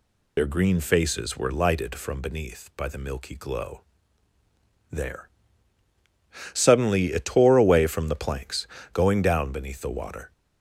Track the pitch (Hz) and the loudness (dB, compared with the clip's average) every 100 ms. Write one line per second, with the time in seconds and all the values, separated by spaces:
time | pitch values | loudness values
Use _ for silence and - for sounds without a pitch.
0 | _ _ _ - 73 78 95 87 78 87 | _ _ _ -4 -2 0 2 2 2 2
1 | 80 - 55 - 65 73 87 82 60 - | 2 -4 -8 -6 -6 0 0 0 -6 -10
2 | - 69 67 76 65 - - - 69 69 | -10 -8 -8 -8 -10 -14 -20 -10 -10 -8
3 | 67 65 - 69 - 62 50 - _ _ | -8 -10 -12 -14 -8 -8 -8 -14 _ _
4 | _ _ _ _ _ _ _ _ _ 78 | _ _ _ _ _ _ _ _ _ -8
5 | 67 - - _ _ _ _ _ _ _ | -8 -10 -18 _ _ _ _ _ _ _
6 | _ _ _ - - - - 123 117 98 | _ _ _ -20 -12 2 6 6 6 2
7 | 87 76 - - 127 131 104 85 78 - | 0 -2 0 6 8 8 8 6 4 -2
8 | 78 73 - 69 - - - - - - | -4 -4 -4 -8 -8 -12 -12 -20 -8 0
9 | 92 101 92 82 69 67 67 65 65 60 | 2 2 2 0 -2 -8 -10 -10 -8 -8
10 | 52 - - _ _ _ | -10 -14 -16 _ _ _